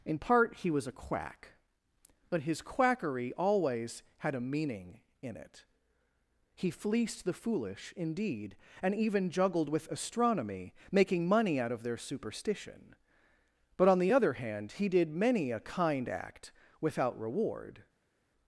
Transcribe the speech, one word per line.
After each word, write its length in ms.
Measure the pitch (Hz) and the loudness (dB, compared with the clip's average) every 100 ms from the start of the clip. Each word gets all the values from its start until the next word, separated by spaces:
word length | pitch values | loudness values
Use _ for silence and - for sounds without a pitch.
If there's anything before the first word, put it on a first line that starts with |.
In 120 | - 156 | -4 -6
part 400 | - 240 233 - | 4 6 4 2
he 140 | 180 | 0
was 160 | 147 127 | 0 -2
a 40 | |
quack, 600 | - - 98 80 - - _ _ _ _ _ _ _ _ | -12 -6 -6 -6 -14 -20 _ _ _ _ _ _ _ _
but 140 | 175 | -4
his 180 | 143 151 | -2 -4
quackery 720 | - - 254 247 165 127 123 | -4 2 4 4 -2 -2 -4
always 720 | - 185 208 151 120 117 - - _ | -2 2 4 2 0 -4 -10 -18 _
had 160 | 151 | -4
a 60 | 131 | -4
meaning 600 | 123 147 156 104 90 - _ _ | -4 -2 -2 -6 -10 -20 _ _
in 160 | 131 90 | -12 -12
it. 280 | - - _ _ _ _ _ _ _ _ _ | -16 -20 _ _ _ _ _ _ _ _ _
He 160 | - 185 | -6 -6
fleeced 540 | - 202 233 233 - | -4 0 0 0 -2
the 80 | 185 | -6
foolish, 600 | - 233 202 101 101 - | -4 -2 -2 -4 -8 -12
indeed, 600 | - 160 160 214 113 104 - - - | -6 -4 -2 -4 -4 -8 -14 -20 -4
and 120 | 185 | -2
even 360 | 208 220 202 185 | 0 2 2 0
juggled 400 | 185 190 170 147 | 2 2 2 0
with 220 | 151 - | -2 -2
astronomy, 840 | 143 - 226 240 202 107 95 92 - - | -8 -6 0 2 2 -2 -6 -10 -16 0
making 360 | 190 190 175 170 | 4 4 4 6
money 320 | 214 214 139 | 4 6 2
out 120 | 120 | 0
of 120 | 120 | -2
their 140 | 120 117 | -4 -4
superstition; 960 | - 135 110 - - 202 - - - - _ _ _ _ _ _ _ - | -6 -6 -6 -4 -4 -4 -6 -18 -20 -20 _ _ _ _ _ _ _ 4
but 100 | 185 | 6
on 120 | 185 | 8
the 120 | 180 | 6
other 220 | 262 190 | 4 4
hand 400 | 117 117 104 104 | 0 -4 -6 -8
he 160 | - 202 | -4 2
did 240 | 180 165 | 4 2
many 380 | 156 226 240 131 | 2 2 2 0
a 80 | 110 | -4
kind 500 | - - 165 139 113 | -6 0 0 0 -2
act 420 | 90 - - - - - _ | -6 -8 -14 -20 -20 -20 _
without 380 | 156 160 127 - | -4 0 -2 -2
reward. 640 | 110 160 190 110 101 - - _ _ _ _ _ | -4 -2 -2 -4 -10 -16 -20 _ _ _ _ _